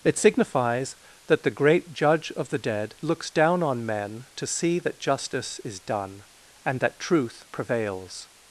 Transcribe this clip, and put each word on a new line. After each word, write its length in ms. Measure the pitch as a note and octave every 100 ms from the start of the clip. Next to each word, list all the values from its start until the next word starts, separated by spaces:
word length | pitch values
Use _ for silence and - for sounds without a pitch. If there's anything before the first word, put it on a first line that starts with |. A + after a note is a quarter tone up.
It 140 | - -
signifies 760 | G#3 - - C#3 A#2+ A#2+ C3+ - - - -
that 160 | D#3
the 80 | C#3+
great 420 | G#2 C#3+ F3 -
judge 380 | C#3 D3+ D#3+ -
of 140 | - C#3+
the 80 | C#3
dead 380 | C3 G#2+ G#2+ -
looks 280 | D#3 E3 -
down 320 | E3+ D#3 F3+
on 240 | D#3+ B2
men 400 | A2+ G#2+ G2+ A2 C3
to 120 | - C3+
see 320 | - E3+ F3
that 200 | D3 -
justice 640 | - C3+ - C3+ - -
is 160 | B2 F#2+
done 440 | - G#2+ F#2+ G2 - - - -
and 140 | D#3 C3
that 200 | A#2+ -
truth 460 | - E3 A#2 - -
prevails. 760 | - A#2+ A#2+ G#2+ F#2 F#2 - - - -